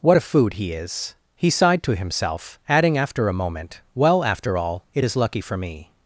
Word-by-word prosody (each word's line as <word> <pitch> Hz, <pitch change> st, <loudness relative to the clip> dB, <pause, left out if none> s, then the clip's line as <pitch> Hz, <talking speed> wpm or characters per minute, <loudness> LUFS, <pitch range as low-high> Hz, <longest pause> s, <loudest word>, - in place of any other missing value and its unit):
'What 175 Hz, +3 st, +7 dB
a 170 Hz, -, +6 dB
food 125 Hz, -, +2 dB
he 95 Hz, -3 st, -6 dB
is!' 80 Hz, +2 st, -7 dB, 0.2 s
he 175 Hz, -, +2 dB
sighed 175 Hz, +2 st, +4 dB
to 125 Hz, -6 st, 0 dB
himself, 90 Hz, -2 st, -5 dB
adding 155 Hz, 0 st, +5 dB
after 125 Hz, -5 st, -1 dB
a 100 Hz, -, 0 dB
moment 85 Hz, -3 st, -7 dB
'Well, 165 Hz, +7 st, +4 dB
after 95 Hz, -, -1 dB
all, 85 Hz, +1 st, -4 dB
it 140 Hz, -, 0 dB
is 125 Hz, 0 st, -1 dB
lucky 115 Hz, -2 st, 0 dB
for 95 Hz, -, -7 dB
me!' 85 Hz, -3 st, -10 dB
110 Hz, 210 wpm, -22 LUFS, 90-150 Hz, 0.2 s, What